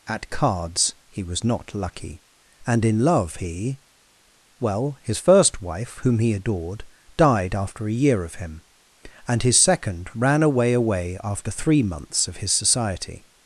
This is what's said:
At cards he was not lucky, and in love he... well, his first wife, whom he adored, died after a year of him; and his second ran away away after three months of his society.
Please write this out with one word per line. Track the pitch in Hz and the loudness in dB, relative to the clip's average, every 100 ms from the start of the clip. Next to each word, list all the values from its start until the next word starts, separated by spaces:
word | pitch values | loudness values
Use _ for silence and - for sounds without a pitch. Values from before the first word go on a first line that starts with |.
| - | -6
At | 110 - | -8 -6
cards | - 139 92 85 87 - - _ | 0 0 0 -4 -2 -2 -4 _
he | - | -10
was | 87 87 | -8 -4
not | 117 110 - | -2 -2 -6
lucky, | 104 90 - - 78 _ _ _ _ | -8 -8 -8 -16 -16 _ _ _ _
and | - 117 | -2 2
in | 110 110 | 2 2
love | 143 160 87 - | 2 2 0 -6
he... | 87 85 117 135 _ _ _ _ _ _ _ _ | -8 -6 -6 -8 _ _ _ _ _ _ _ _
well, | 117 98 143 139 | -4 -2 -4 -6
his | - - | -6 0
first | - 190 156 - | 6 8 6 2
wife, | 90 85 120 - | -8 -8 -10 -2
whom | 127 113 | 0 2
he | 117 | 2
adored, | 101 113 95 82 104 - - - - | 0 -2 -4 -6 -10 -14 -18 -12 2
died | 156 110 92 | 4 4 0
after | 101 98 - 107 | -2 -4 -4 -4
a | |
year | 117 143 110 | 2 4 2
of | 85 | -2
him; | - 85 80 _ _ _ _ - - - | -8 -12 -12 _ _ _ _ -20 -12 -2
and | 120 | 2
his | 123 113 | 4 4
second | - 175 - 87 90 | 4 2 -2 -8 -10
ran | 113 127 147 | -2 0 4
away | 156 127 120 | 2 2 2
away | 123 113 95 90 92 | 2 2 0 -4 -8
after | 104 101 - | -6 -6 -6
three | - - 151 | -4 2 2
months | 107 78 - - - | 2 -4 -6 -4 -4
of | 87 | -4
his | 98 | -2
society. | - 107 127 110 90 - 82 _ _ | 0 2 2 0 -4 -8 -14 _ _